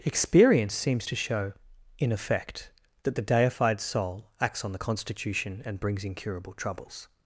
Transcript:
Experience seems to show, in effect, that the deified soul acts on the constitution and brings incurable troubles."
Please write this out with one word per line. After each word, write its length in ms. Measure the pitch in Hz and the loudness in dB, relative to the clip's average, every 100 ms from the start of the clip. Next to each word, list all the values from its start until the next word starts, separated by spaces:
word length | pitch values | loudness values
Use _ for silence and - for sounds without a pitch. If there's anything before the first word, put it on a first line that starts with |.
Experience 680 | - - - 165 254 160 101 | -2 -2 6 8 8 8 2
seems 320 | - 143 123 | -2 0 -2
to 100 | - | -2
show, 380 | 123 - 110 98 - - - - - | -6 -2 -2 -2 -8 -20 -20 -20 -2
in 140 | 131 | 0
effect, 580 | 107 - 98 - - - _ _ _ | 0 0 -2 -2 -16 -18 _ _ _
that 140 | 135 123 | -4 -4
the 40 | |
deified 600 | 107 117 123 - 117 107 | 2 4 4 4 0 2
soul 500 | - 117 92 95 - _ | -2 -2 -4 -6 -16 _
acts 240 | 120 - | -4 -2
on 100 | 104 | -8
the 60 | 95 | -4
constitution 880 | - 110 - 104 107 98 101 95 | -4 -4 -4 -6 -4 -4 -6 -8
and 160 | 123 98 | -8 -4
brings 240 | 101 101 | -2 -2
incurable 480 | 98 95 107 90 92 | -4 -6 -8 -8 -10
troubles." 560 | - - 90 - - - _ | -8 -8 -6 -12 -16 -18 _